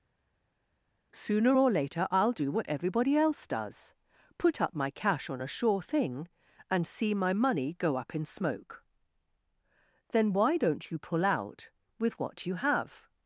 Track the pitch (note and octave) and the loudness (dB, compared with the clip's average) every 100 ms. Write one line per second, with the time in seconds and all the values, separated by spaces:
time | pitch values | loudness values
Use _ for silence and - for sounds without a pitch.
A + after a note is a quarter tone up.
0 | _ _ _ _ _ _ _ _ _ _ | _ _ _ _ _ _ _ _ _ _
1 | _ - - G#3 A#3 C4+ C4+ F#3 C#3+ E3 | _ -12 -4 2 4 6 4 2 0 -2
2 | F#3 F#3+ G#3+ A#3+ C#3 F3+ - C#3+ F3+ A3+ | 0 2 2 0 -2 -2 -2 -2 0 0
3 | B3 D4 D#4 D4 - A#2 G#2 - - _ | 2 4 2 0 -4 -6 -6 -10 -20 _
4 | _ _ _ - F4 - F#3 D#3+ C#3 - | _ _ _ 0 0 2 -2 0 -4 0
5 | G#3 D3 - C3 C3 - A#3 G3 - D4+ | 0 0 -4 -6 -4 0 0 0 0 0
6 | E3+ B2 E3+ _ _ _ - F#3 E3 - | 0 -4 -10 _ _ _ -2 -2 0 -2
7 | G#3+ G#3 F#3 F#3+ C4 F#3 C3 E3+ E3+ B2+ | 0 2 0 2 2 0 -2 -2 0 0
8 | - D#3 D3+ - E3 G#2 - - _ _ | -4 -6 -6 -4 -4 -4 -10 -20 _ _
9 | _ _ _ _ _ _ _ _ _ _ | _ _ _ _ _ _ _ _ _ _
10 | _ A3+ G#3+ F#3+ A#3+ E4 G#3 D3+ - E3 | _ 2 4 4 2 4 2 0 -4 -8
11 | - E3 F#3+ D3 G2+ - - _ _ _ | -2 0 2 0 -4 -12 -20 _ _ _
12 | A3+ - C3 - E3+ F#3 C#4 G#3+ A2 - | -4 -2 -6 -6 -6 -2 0 0 -4 -14
13 | _ _ | _ _